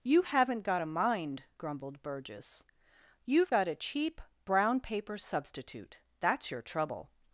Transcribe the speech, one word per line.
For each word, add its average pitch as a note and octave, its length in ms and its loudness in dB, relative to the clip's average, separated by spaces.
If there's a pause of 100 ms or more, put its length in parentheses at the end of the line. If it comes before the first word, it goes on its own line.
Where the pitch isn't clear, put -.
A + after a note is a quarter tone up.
"You D#4 200 6
haven't B3+ 380 2
got F#3 200 0
a E3 60 0
mind," D#3+ 580 0 (140)
grumbled C#3+ 440 -8
Burgess. C3+ 640 -10 (640)
"You've E4 260 4
got G3 220 4
a D3+ 60 -2
cheap - 460 -4 (240)
brown G#3+ 360 4
paper G#3 360 -6
substitute. - 840 -8 (200)
That's G#3 300 0
your B2 120 -6
trouble." C#3+ 480 -4 (220)